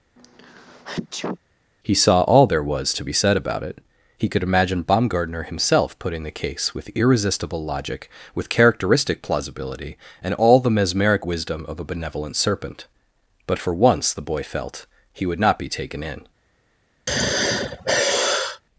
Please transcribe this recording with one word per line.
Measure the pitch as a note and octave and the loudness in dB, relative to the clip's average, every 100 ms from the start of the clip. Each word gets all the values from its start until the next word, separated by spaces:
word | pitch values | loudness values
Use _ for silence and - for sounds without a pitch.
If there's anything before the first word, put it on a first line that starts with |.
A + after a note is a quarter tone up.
| _ _ - - - - - - - - - - - F3+ _ _ _ _ | _ _ -20 -20 -20 -20 -20 -20 -10 -10 -10 -8 -8 -8 _ _ _ _
He | - | -2
saw | G2 - F2+ | 2 4 4
all | - C3 B2 | 6 6 6
there | D#2+ | 2
was | D2 C#2+ C#2 | 0 -2 -4
to | - | -6
be | C2+ | -4
said | D2 G2+ G2 | 0 2 2
about | C#2+ G#1+ | -2 -6
it; | E2+ - _ _ _ _ | -8 -12 _ _ _ _
he | G#2 | -2
could | G2+ | 0
imagine | F2+ F#2 F2+ F2+ | 2 2 2 0
Baumgartner | E2+ G2+ A#2+ F2 E2+ E2 | 2 2 2 0 -2 -6
himself | D#2+ F2 - D#3+ D2+ - | -8 -4 2 2 2 -4
putting | F#2 E2 | -6 -6
the | D#2 - | -8 -6
case | C#2+ C#2 - | -6 -4 -6
with | D#2 - | -6 -8
irresistible | - A#2+ A#2+ G2+ - E2 E2 | 0 4 4 2 -2 -4 -6
logic, | D2+ C#2 C#2+ - - - - | -4 -6 -6 -10 -12 -20 -10
with | - - | -8 -4
characteristic | - A#2 - F#2 C#3 - E2 | 4 4 4 2 2 2 -4
plausibility, | - D#2 D2 C2+ C2 C2 C#2+ D#2 - - | -2 -4 -4 -10 -10 -8 -12 -14 -20 -10
and | F#2 | -6
all | F2+ A2+ B2+ | 2 6 8
the | B2 | 6
mesmeric | G#2+ F#2+ F#2+ G#2 G2+ | 2 2 2 2 2
wisdom | E2+ E2+ D#2+ D#2 D2+ | 0 -6 -4 -6 -6
of | D#2 | -10
a | |
benevolent | D#2+ E2+ D#2+ D2+ D2+ | -8 -6 -6 -6 -6
serpent; | - - G2 C2+ - - _ _ _ _ _ | -2 0 0 -6 -12 -20 _ _ _ _ _
but | - F#2 | -6 -4
for | - | -2
once, | F2 B2 D#2+ - | 4 4 4 -2
the | - | -6
boy | D2 D2+ | -6 -6
felt, | - D2 A#1+ - - _ _ | -4 -8 -8 -12 -20 _ _
he | - F#2 | -6 -4
would | E2+ | 2
not | G#2 - | 2 2
be | - | -4
taken | - C#2+ C#2+ | -8 -8 -8
in. | D2 B1+ - _ _ _ _ _ _ _ - - - - - - - - - - - - - - - - _ | -8 -10 -16 _ _ _ _ _ _ _ -6 -4 -2 -2 -2 -2 -6 -6 -2 0 0 0 0 -2 -4 -10 _